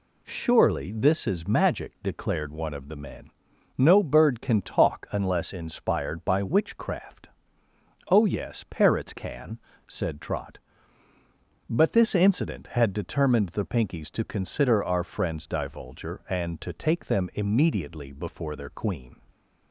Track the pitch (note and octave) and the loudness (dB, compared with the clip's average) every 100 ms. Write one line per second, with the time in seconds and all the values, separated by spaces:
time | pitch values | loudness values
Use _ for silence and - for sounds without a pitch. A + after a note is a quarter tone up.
0 | _ _ - - - A#3+ C#3 D#2 D2+ A2 | _ _ -14 -4 2 6 4 2 -4 2
1 | C3 D#3+ - F2+ E2 B2 F#3 A#2+ - _ | 2 2 -2 -2 2 2 2 0 -8 _
2 | G2 - - E2+ D2+ D2+ D#2+ C#2+ C#2 D2 | -6 -4 -2 -2 -2 -4 -4 -4 -8 -10
3 | C#2 B1 - _ _ _ _ - C#3 G3 | -10 -12 -18 _ _ _ _ 0 4 4
4 | D#3+ D3+ D#3 B2 - A2 - - D#3 - | 4 4 4 0 0 0 2 2 2 2
5 | - G#2 G2 F2+ E2 F2+ D#2+ - - E2 | -6 -2 0 0 -2 -8 -8 -6 -2 -2
6 | C#2+ E2 - F#2+ G2 F#3 - - - E2+ | -2 -4 -2 0 2 0 -2 -10 -8 -8
7 | - - - _ _ _ _ _ _ _ | -10 -20 -20 _ _ _ _ _ _ _
8 | - G3+ A3 G2 C#2 - - - G3 F2+ | 2 4 4 0 -4 -12 -16 2 4 4
9 | - - F2 B1+ D#2+ A2+ _ _ _ - | -2 -10 -10 -8 -10 -12 _ _ _ -4
10 | F#2 D2+ - E2 - - _ _ _ _ | -4 -4 -6 -6 -6 -20 _ _ _ _
11 | _ _ _ _ _ _ - A#2 D#3 A3+ | _ _ _ _ _ _ -4 2 4 4
12 | A#3 F3 F#3+ F3+ E2 C2 - A#2+ A2+ G2 | 4 6 4 4 -4 -6 -4 2 2 0
13 | F#2+ C#3 C#3 A#2+ F#2+ - F#2+ A#2+ G#2+ E2 | -4 2 4 4 2 -2 0 0 0 -4
14 | D2+ - A2 G#2 F#2+ - C3 G#2+ F2+ F2+ | -6 -6 -4 -4 -4 0 2 2 2 -2
15 | E2+ - F2 D#2+ - D#2+ C#2+ D2 B1+ D2+ | -2 -2 -2 -2 -4 -4 -4 -8 -12 -10
16 | E2 F2 - F2+ E2+ E2+ - - D3+ E3+ | -8 -10 -4 -4 -2 -4 -8 -4 -2 -4
17 | - G#2+ F2+ G2+ G2+ A2 D#3+ A2 D2 D2+ | 0 0 0 -2 0 2 2 0 -4 -8
18 | C#2 C#2 E2+ - D#2 D2 C#2 - G#2+ D#2+ | -10 -8 -8 -6 -8 -6 -10 -4 -4 -4
19 | C2 - _ _ _ _ _ | -10 -20 _ _ _ _ _